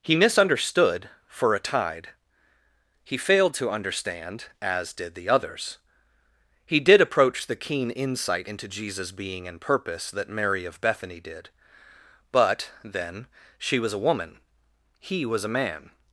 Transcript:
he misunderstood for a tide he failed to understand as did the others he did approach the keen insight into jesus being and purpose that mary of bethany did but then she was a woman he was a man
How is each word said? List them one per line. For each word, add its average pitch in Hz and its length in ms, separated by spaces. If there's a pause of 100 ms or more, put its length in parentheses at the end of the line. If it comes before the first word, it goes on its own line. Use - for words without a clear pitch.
he 160 140
misunderstood 170 920 (180)
for 113 260
a 101 60
tide 87 500 (920)
he - 140
failed 190 380
to 120 140
understand 95 760 (160)
as 90 320
did 85 220
the 90 140
others 113 480 (880)
he 156 140
did 190 220
approach 135 460
the 120 80
keen 131 360
insight 123 560
into 104 240
jesus 98 420
being 92 360
and 85 140
purpose 127 500
that 98 180
mary 98 360
of 87 160
bethany 92 380
did 82 300 (840)
but 110 400 (140)
then 95 420 (300)
she - 220
was 113 140
a 104 60
woman 107 380 (600)
he 180 260
was 110 200
a 107 40
man 104 420 (220)